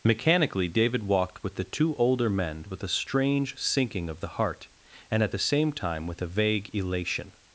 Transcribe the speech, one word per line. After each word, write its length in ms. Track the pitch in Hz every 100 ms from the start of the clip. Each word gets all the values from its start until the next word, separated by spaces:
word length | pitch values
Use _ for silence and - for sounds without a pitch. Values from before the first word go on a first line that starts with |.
Mechanically 640 | 113 110 160 180 156 98 90
David 360 | 104 117 120
walked 400 | 101 98 92 -
with 120 | 98
the 80 | -
two 320 | - - 160
older 320 | 135 120 127 117
men, 360 | 98 82 78 92
with 140 | 95
a 60 | 98
strange 720 | - - 139 135 139 135 -
sinking 500 | - 135 123 98 85
of 120 | 80
the 160 | 82 -
heart, 320 | 101 78 - _ - - -
and 120 | 110
at 120 | 107
the 80 | 107
same 320 | - 147 156
time 340 | - 90 80 85
with 160 | 85
a 60 | 87
vague 460 | 95 107 107 101
elation. 580 | 104 92 92 90 - 82 - _